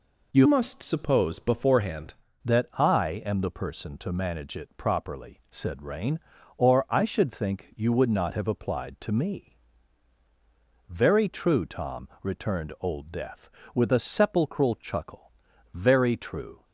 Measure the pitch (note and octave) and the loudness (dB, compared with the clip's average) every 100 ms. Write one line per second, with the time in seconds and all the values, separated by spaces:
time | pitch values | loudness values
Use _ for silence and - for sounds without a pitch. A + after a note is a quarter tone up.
0 | _ _ _ C3+ C3+ - - - - D3+ | _ _ _ 6 8 6 0 -6 -4 -4
1 | - C3 E2 E2 - A2+ C3+ B2+ G2+ D#2 | 2 2 2 0 -2 0 4 4 2 -8
2 | D#2 - _ _ A#2 A#2 - - D#3 D3+ | -12 -18 _ _ 0 0 0 0 2 2
3 | E2 F#2 G#2 G2+ F#2 - E2+ D2+ D#2+ C#2+ | 0 -4 -4 -2 -2 -4 -8 -6 -12 -10
4 | F#2 F2 F#2 E2 D2 F#2 - - A2 F2 | -6 -4 -4 -4 -8 -12 -12 -6 -2 -2
5 | - C#2 A#1+ - _ - F#2+ C#2+ C#2+ C#2+ | -2 -12 -12 -20 _ -8 -6 -6 -10 -6
6 | A2 D#3+ _ - - - B2 B2+ - B2+ | -4 -6 _ -20 -20 2 4 4 2 -2
7 | A3 - D3 - G2+ G2 - - A2+ A#2 | 0 0 -2 0 -4 -4 -10 -4 0 2
8 | B2+ G2+ F2 G#2+ G2 - - D#2 C2 C#2 | 4 2 0 -2 -4 -4 -4 -6 -6 -12
9 | - G#2+ F#3 F#3 _ _ _ _ _ _ | -4 -2 -2 -6 _ _ _ _ _ _
10 | _ _ _ _ _ _ _ _ - F2 | _ _ _ _ _ _ _ _ -16 2
11 | C3 G#3 G#3 - F3 C3+ D#2 - D2 B1+ | 4 4 0 -2 2 2 0 -6 -8 -8
12 | - - F#2+ F#2 G#2+ F#2 D#2 C#2+ F#2 D2+ | -14 -8 -6 -4 -4 -4 -4 -6 -4 -4
13 | D2+ E2+ C#2 - - - - B2+ A2+ B2 | -8 -8 -8 -12 -20 -20 -6 -2 2 2
14 | - - G#3 F3+ D#3 - C3 - - F2 | 0 0 2 2 -2 0 0 0 -6 -6
15 | - - _ _ _ _ _ F2 G#2+ C3+ | -8 -20 _ _ _ _ _ 0 4 6
16 | B2 A2+ - D#2 A1 - _ | 4 0 -4 -8 -10 -14 _